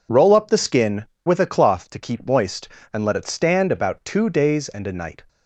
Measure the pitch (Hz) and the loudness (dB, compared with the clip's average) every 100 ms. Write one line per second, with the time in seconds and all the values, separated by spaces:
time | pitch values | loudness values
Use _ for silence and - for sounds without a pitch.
0 | - 120 185 214 214 220 - 131 110 104 | 2 4 6 4 4 -2 0 0 0 -2
1 | - _ - 180 185 - 123 90 - - | -10 _ -2 0 0 4 2 2 -6 -16
2 | - 120 - 131 98 - - - _ 110 | -10 -8 0 0 0 -8 -16 -20 _ -4
3 | 104 - - - 165 185 190 90 98 - | -2 -2 -6 -2 0 0 0 -2 -2 -6
4 | - 196 220 165 147 151 135 104 98 92 | -6 -4 -2 0 0 0 -6 -10 -8 -8
5 | 82 - _ _ | -10 -14 _ _